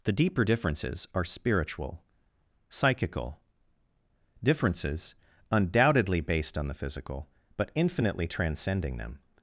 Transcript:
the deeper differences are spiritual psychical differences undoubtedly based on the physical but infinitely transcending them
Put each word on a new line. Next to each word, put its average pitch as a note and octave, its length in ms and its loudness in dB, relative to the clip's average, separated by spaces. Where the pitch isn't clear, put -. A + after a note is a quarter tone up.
the - 80 0
deeper C3 320 2
differences F#2+ 720 0
are F#2 120 0
spiritual - 760 -2
psychical E2+ 720 -2
differences E2+ 760 0
undoubtedly G#2+ 720 4
based D#2+ 360 0
on D2 120 -2
the C#2+ 60 -6
physical C2+ 520 -8
but G2+ 180 -2
infinitely A#2+ 520 0
transcending D#2+ 680 -2
them A1+ 220 -10